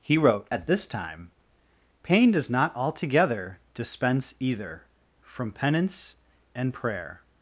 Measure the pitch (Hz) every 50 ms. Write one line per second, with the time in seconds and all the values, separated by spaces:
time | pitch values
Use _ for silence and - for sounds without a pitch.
0 | _ - 147 160 156 127 107 101 - _ 123 107 85 - 175 202 - - - 98
1 | 85 80 80 82 87 87 _ _ _ _ _ _ _ _ _ _ _ _ _ _
2 | - - 175 214 247 240 208 165 - - 123 127 139 - - 123 127 151 - -
3 | - 143 127 151 185 151 117 101 90 92 95 _ _ _ _ - 117 - - -
4 | 135 123 127 135 127 - - _ 135 131 123 101 104 82 80 82 _ _ _ _
5 | _ _ _ _ _ - - - 123 110 - - 143 143 156 165 180 190 - -
6 | - - - _ _ _ _ _ _ _ _ 120 127 131 123 - - 117 104 90
7 | 85 73 - - _ _ _ _